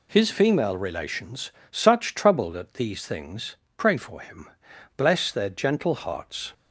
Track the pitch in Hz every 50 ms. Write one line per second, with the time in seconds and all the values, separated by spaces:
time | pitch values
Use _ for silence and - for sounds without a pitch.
0 | _ _ - 208 220 214 - - 196 226 214 156 113 101 92 90 98 90 85 85
1 | 80 - - - - - 123 131 - - _ - - _ - - - 214 240 226
2 | - - - - - 208 190 139 98 85 85 87 - _ _ - 123 107 95 -
3 | - - 107 82 73 76 92 113 - - - _ _ _ _ - - 220 185 -
4 | - - 92 - - - - - - - _ _ _ - - - - _ _ -
5 | 135 156 185 180 - - - 120 104 101 92 - - 139 147 143 - 175 147 -
6 | - - 73 69 - _ - - - - - _ _ _